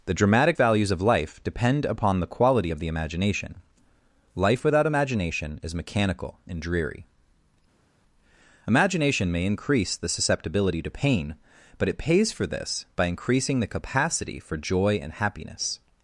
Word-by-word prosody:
The 95 - -2
dramatic 110 - +5
values 105 -7 +3
of 90 - -3
life - - +1
depend 130 +5 0
upon 100 -3 0
the 85 - -3
quality 115 -9 +2
of 80 -2 -5
the 85 - -5
imagination. 85 +5 -3 0.7
Life 100 +8 +2
without 150 0 +4
imagination 110 - -1
is 80 0 -9
mechanical 95 +3 -3
and 85 - -9
dreary. 85 -1 -4 1.6
Imagination 140 - +3
may 85 +1 -1
increase 100 0 0
the - - -6
susceptibility 90 -4 0
to - - -7
pain, 85 - -1 0.4
but - - +1
it - - -5
pays 200 +7 +3
for - - -3
this - - -5
by 90 - +2
increasing 125 +9 0
the 105 - -1
capacity - - -2
for 80 - -8
joy 95 +7 +1
and 80 +2 -11
happiness. 105 -2 -4
100 Hz, 145 wpm, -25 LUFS, 85-130 Hz, 1.6 s, dramatic